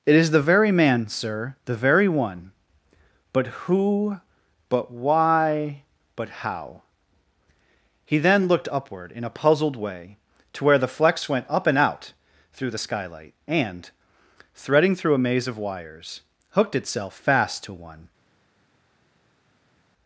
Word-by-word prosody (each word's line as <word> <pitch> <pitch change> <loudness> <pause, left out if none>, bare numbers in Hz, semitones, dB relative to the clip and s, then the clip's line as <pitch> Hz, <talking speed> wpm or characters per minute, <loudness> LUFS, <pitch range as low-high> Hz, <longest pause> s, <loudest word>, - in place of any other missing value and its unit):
"It 150 - +6
is 165 0 +5
the 160 -1 +5
very 200 +8 +5
man, 135 - +3
sir, 110 +3 -6
the 125 - -4
very 135 - +4
one! 105 - -3 0.8
But 130 0 +1
who 200 +8 -1 0.5
but 125 0 -1
why 150 +2 +1 0.3
but - - -8
how?" - - -9 1.2
He 150 - 0
then 185 +4 +4
looked 175 -2 +1
upward 100 -11 -8
in 120 0 -10
a 115 - -10
puzzled 155 -2 +2
way 100 -3 -10 0.4
to - - -9
where 145 -1 +6
the 130 -1 -1
flex 160 +5 +1
went 130 -5 -2
up - - -1
and - - +4
out - - 0 0.4
through 130 -1 -6
the 110 - -8
skylight 85 -8 -8
and, 110 - -3 0.7
threading 155 +8 +3
through 165 -5 +1
a 130 - +1
maze 125 0 -1
of 120 -4 -7
wires, 85 -6 -10 0.3
hooked - - +1
itself - - -5
fast - - +1
to 100 - -12
one. 80 -2 -19
135 Hz, 140 wpm, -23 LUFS, 110-160 Hz, 1.2 s, It